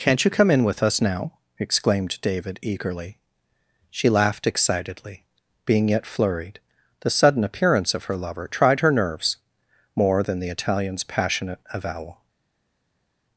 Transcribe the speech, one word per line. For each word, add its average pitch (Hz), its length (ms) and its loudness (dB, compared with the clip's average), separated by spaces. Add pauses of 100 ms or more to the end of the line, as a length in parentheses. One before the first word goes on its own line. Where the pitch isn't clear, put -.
"Can't 131 240 2
you 202 60 4
come 202 180 4
in 135 140 6
with 101 180 0
us 110 180 2
now?" 101 380 -2 (220)
exclaimed 98 600 0
David 95 420 -6
eagerly. 92 560 -6 (720)
She - 180 0
laughed 104 380 2
excitedly, 95 800 -4 (420)
being 107 220 4
yet 107 180 0
flurried. 92 520 -4 (420)
The 120 100 -2
sudden 143 320 4
appearance 110 500 0
of 98 120 -8
her 98 120 -4
lover 87 300 -8
tried 139 320 2
her 160 120 4
nerves 92 460 -2 (560)
more 98 280 2
than 92 180 -4
the 90 80 -6
Italian's 95 560 -4
passionate 95 560 -4 (140)
avowal. 82 480 -8 (1160)